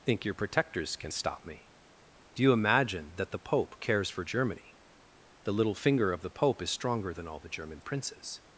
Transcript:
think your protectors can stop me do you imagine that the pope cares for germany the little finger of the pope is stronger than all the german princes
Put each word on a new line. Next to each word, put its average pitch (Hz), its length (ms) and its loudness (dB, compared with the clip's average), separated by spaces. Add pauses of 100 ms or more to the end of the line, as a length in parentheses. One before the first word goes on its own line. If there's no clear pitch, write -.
think 113 220 2
your 101 80 0
protectors 95 600 -2
can 78 180 -10
stop - 340 -4
me - 280 -14 (640)
do 127 80 0
you 131 100 8
imagine 107 640 4
that 95 160 -4
the 98 60 -6
pope - 420 -2
cares 104 280 2
for - 140 -6
germany 110 540 -4 (680)
the 107 100 -2
little 107 220 2
finger 120 380 4
of 87 100 -4
the 92 80 -6
pope 135 320 2
is 90 80 -4
stronger 110 420 -2
than 85 140 -8
all 78 140 -10
the 85 80 -16
german 78 320 -10
princes - 600 -8 (160)